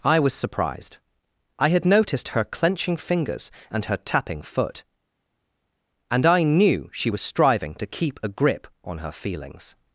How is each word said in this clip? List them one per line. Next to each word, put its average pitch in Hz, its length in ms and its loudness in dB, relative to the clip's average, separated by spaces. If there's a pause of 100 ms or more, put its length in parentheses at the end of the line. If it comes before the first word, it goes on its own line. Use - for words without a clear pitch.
I 156 160 4
was 139 140 2
surprised. - 640 -4 (640)
I 147 100 4
had 175 160 2
noticed 190 440 2
her 113 140 0
clenching 175 540 -2
fingers 143 540 -2 (180)
and 110 160 -4
her 101 120 -2
tapping 87 440 -4
foot, - 420 -4 (1300)
and 127 140 2
I 175 180 6
knew 151 500 4
she - 160 -2
was 104 140 0
striving 113 540 0
to - 120 -6
keep - 340 -4
a 110 60 -6
grip 117 400 0 (160)
on 87 140 -8
her 78 140 -8
feelings. 76 640 -8 (200)